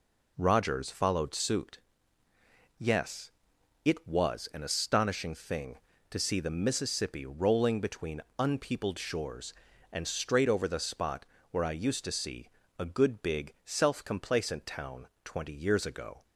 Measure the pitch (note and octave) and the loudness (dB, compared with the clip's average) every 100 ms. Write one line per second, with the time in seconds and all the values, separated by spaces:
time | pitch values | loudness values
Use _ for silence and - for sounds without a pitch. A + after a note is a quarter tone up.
0 | _ _ _ - F2+ A2 G2 C2+ C2 - | _ _ _ 0 6 6 4 -2 -4 0
1 | F#2+ F2+ D2+ - - G#2+ - - _ _ | 2 2 0 -2 0 0 -2 -16 _ _
2 | _ _ _ _ _ _ _ _ A2+ G#2+ | _ _ _ _ _ _ _ _ 2 2
3 | - - - _ _ _ _ _ C#3+ D#3+ | 0 -10 -14 _ _ _ _ _ 0 0
4 | - E2 E2 A#1+ - D#2+ C#2+ - - A2 | 0 2 2 0 -10 -8 -4 -2 2 4
5 | G#2+ F#2+ E2+ D#2 - E2 C2 - _ _ | 4 0 -6 -8 -6 -6 -6 -14 _ _
6 | _ G2+ - G2 D#2+ E2 G#2+ C3 C3 - | _ -4 0 0 0 0 0 0 -2 -2
7 | G2 D2 C2+ C#2+ G2 A2+ A#2 A2 G2+ - | -4 -4 -10 0 4 6 4 2 -2 -4
8 | E2 D2+ - - C#3 C#3 - B2 G2+ F2+ | -8 -8 -8 0 0 0 -2 -2 -2 -2
9 | - E2 C#2+ B1 - - - - - F2+ | -4 -4 -4 -8 -14 -16 -20 -20 -10 -6
10 | E2+ - - B2+ C3+ G#2 F#2 E2 - - | -4 -4 2 4 4 4 2 -2 -4 -2
11 | E2 C#2 - _ _ F2+ E2 D#2+ A#2 - | -2 -2 -12 _ _ -2 0 0 0 -2
12 | F#2 - - B1 A#1 _ _ - F2 G#2 | -4 -4 -6 -8 -14 _ _ -8 -6 4
13 | C3+ A2 E2+ D#2 D2 _ - - D3 C#3 | 4 4 -2 -2 -4 _ -10 2 2 2
14 | - G#2 - B2 - A#2+ - - D2 B1+ | -4 -6 2 0 0 -6 -8 -10 -8 -10
15 | B1+ _ - F2 D2+ D2 F2+ G#2 D#2 C2+ | -16 _ -10 -8 -8 -4 2 2 2 -8
16 | A1+ - _ | -10 -14 _